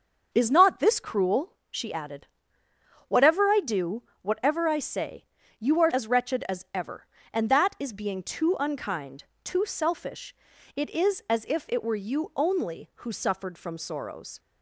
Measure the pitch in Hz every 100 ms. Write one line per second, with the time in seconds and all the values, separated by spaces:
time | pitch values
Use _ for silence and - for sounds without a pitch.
0 | _ _ _ - 226 294 359 - 359 -
1 | - 214 180 214 349 _ _ - 226 165
2 | 143 143 - _ _ _ _ _ _ _
3 | _ 240 285 330 403 427 277 202 170 220
4 | _ _ 190 214 269 302 330 302 - 196
5 | 156 - _ _ _ _ 226 311 320 254
6 | 220 247 247 254 - 190 - 190 156 -
7 | _ _ - 226 220 262 381 - 277 202
8 | 208 190 - - 320 370 294 285 - 170
9 | 139 135 - _ - 359 415 - 320 349
10 | - - - _ _ _ - - 196 311
11 | 392 381 - 226 - 311 - 254 226 214
12 | 196 285 - - 330 381 190 160 151 -
13 | 240 - 220 185 190 170 175 165 - 151
14 | 107 82 - - _ _